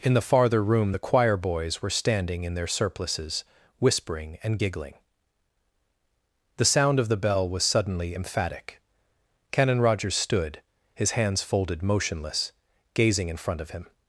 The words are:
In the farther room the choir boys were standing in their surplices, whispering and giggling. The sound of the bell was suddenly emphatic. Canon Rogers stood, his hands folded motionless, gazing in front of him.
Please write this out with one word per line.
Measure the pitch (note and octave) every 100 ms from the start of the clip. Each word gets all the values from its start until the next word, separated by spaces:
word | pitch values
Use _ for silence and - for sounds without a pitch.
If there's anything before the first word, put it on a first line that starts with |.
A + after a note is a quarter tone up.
In | C3
the | B2
farther | - C3 B2 A2+
room | G2+ A2+ G#2
the | G2
choir | - C3 A#2+ G2+
boys | F#2 E2 E2 -
were | G2+
standing | - - G#2+ F2 F2
in | F2
their | F2 E2+
surplices, | - G2+ - F2 - D#2 - - _ _ _
whispering | B2+ - - D#2+ D#2 D#2+
and | A2 G#2+
giggling. | G2+ E2+ C#2+ - _ _ _ _ _ _ _ _ _ _ _ _ _ _ _ -
The | A#2+
sound | D3 C#3+ C3+
of | A2+
the | G#2+
bell | G#2 G2 F#2
was | F#2
suddenly | - A2+ G2+ F2+ F2
emphatic. | F2+ F#2 - F2 C#2 - - _ _ _ _ _ _ _
Canon | - C3 B2
Rogers | A#2 G#2+ G2+ -
stood, | - G#2 D#2+ - _ _ _
his | - G#2+
hands | - G#2 G2
folded | - G2+ F#2 E2
motionless, | G2 G2+ - E2 D2+ - - _ _ _ _
gazing | - A2+ G2+ E2+
in | E2
front | - E2
of | E2
him. | F2+ E2 _